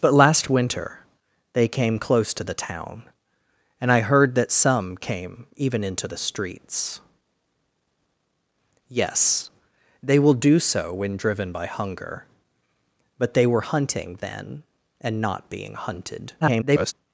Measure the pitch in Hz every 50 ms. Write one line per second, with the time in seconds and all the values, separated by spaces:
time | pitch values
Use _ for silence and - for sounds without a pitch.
0 | - 143 139 143 139 147 160 - - - 131 127 123 117 - - - - - -
1 | _ _ _ _ _ _ _ _ _ _ _ 120 117 117 - 135 123 113 113 107
2 | - - 135 117 107 - - - 107 101 - - - - 92 82 78 - - 113
3 | 113 - _ _ _ _ _ _ _ _ _ _ _ _ _ _ 127 123 123 117
4 | 107 101 143 139 139 131 127 127 117 - - - - 139 131 117 95 90 92 -
5 | - - 110 90 90 90 98 110 - _ _ - 143 131 120 110 101 98 92 -
6 | - 87 85 - - - - - 101 87 85 - _ _ - - - - - -
7 | _ _ _ _ _ _ _ _ _ _ _ _ _ _ _ _ _ _ _ _
8 | _ _ _ _ _ _ _ _ _ _ _ _ _ _ _ _ _ _ 123 120
9 | 98 - - - - - - - - - _ _ _ _ _ _ _ _ _ _
10 | - 131 139 143 143 151 139 120 123 143 151 170 - - - 95 80 82 90 95
11 | 101 101 98 95 - 110 101 101 98 92 85 87 85 - - - 107 98 92 -
12 | - 50 - - - _ _ _ _ _ _ _ _ _ _ _ _ _ _ _
13 | _ _ _ _ 123 120 - 127 120 120 120 110 - - - 151 143 139 - 95
14 | 85 90 90 98 101 98 101 104 98 98 131 147 - _ _ _ _ _ _ _
15 | - 117 110 110 110 104 95 - _ _ - 98 98 101 107 - - - 92 -
16 | - - - - - 120 - _ 160 147 120 113 117 139 143 143 - - - _
17 | _ _